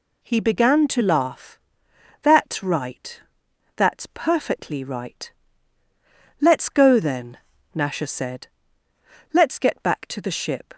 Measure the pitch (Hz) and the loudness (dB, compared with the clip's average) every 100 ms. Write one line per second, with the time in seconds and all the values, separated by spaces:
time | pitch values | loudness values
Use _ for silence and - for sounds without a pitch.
0 | _ _ _ 226 196 190 240 302 294 - | _ _ _ 0 0 2 2 4 2 0
1 | 202 156 127 - - - _ _ _ _ | 2 2 0 -8 -20 -20 _ _ _ _
2 | _ _ 285 311 - - 190 160 127 - | _ _ 4 4 2 -8 -2 -2 -4 -12
3 | - - _ _ _ _ _ - 202 - | -18 -20 _ _ _ _ _ -2 -2 -2
4 | - - - 330 - - - 143 135 127 | -18 -6 -2 -2 -2 -8 -6 -8 -6 -8
5 | 123 _ - _ _ _ _ _ _ _ | -10 _ -20 _ _ _ _ _ _ _
6 | _ _ _ _ 311 339 - - 269 247 | _ _ _ _ 2 2 0 4 6 6
7 | 160 127 120 120 _ _ _ 165 147 - | 2 -4 -8 -18 _ _ _ -6 -4 -4
8 | 147 - 127 127 - _ _ _ _ _ | -8 -6 -8 -8 -16 _ _ _ _ _
9 | _ - _ 330 302 - 254 - - - | _ -20 _ 2 2 2 -2 0 -4 -4
10 | - - 180 - - 131 - | -8 -8 -8 -6 -6 -8 -8